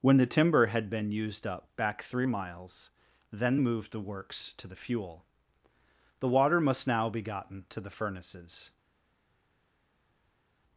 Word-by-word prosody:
When 135 +1 +8
the 130 - +7
timber 155 -1 +6
had 115 -1 -2
been 110 -2 -2
used 110 0 -4
up - - -6
back 105 -1 -1
three 125 0 -2
miles, 90 -6 -5 0.4
then 125 +4 +1
moved 115 -5 0
the 110 - -7
works 100 -1 -8
to - - -12
the 95 - -15
fuel. 90 -2 -6 1.0
The 130 - +1
water 140 +7 +6
must 135 -3 +2
now 115 -2 +2
be 115 0 -4
gotten 95 -3 -9
to - - -8
the 100 - -12
furnaces. 90 -4 -6
110 Hz, 145 wpm, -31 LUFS, 95-125 Hz, 1.0 s, When